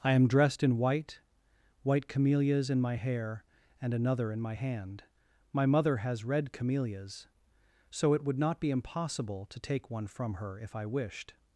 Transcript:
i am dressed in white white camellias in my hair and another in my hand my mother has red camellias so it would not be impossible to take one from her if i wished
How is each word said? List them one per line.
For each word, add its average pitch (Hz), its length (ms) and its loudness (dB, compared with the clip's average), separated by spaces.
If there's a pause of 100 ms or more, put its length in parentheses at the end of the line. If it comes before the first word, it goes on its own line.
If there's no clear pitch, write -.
i 135 100 4
am 131 140 8
dressed 135 360 4
in 127 160 4
white 135 400 -2 (640)
white 139 240 2
camellias 139 640 2
in 131 120 2
my 123 140 0
hair 117 500 -4 (360)
and 120 140 -2
another 120 380 0
in 110 80 -4
my 113 140 -4
hand 107 520 -6 (500)
my 135 140 2
mother 147 300 4
has 113 280 -4
red 139 260 -2
camellias 117 760 -4 (640)
so 147 220 2
it 147 100 0
would 139 140 0
not 151 220 0
be 156 100 -2
impossible 127 760 -4
to - 120 -16
take 139 300 -6
one 110 160 -6
from 110 300 -6
her 98 240 -8
if 113 160 -12
i 107 100 -6
wished 113 480 -6 (220)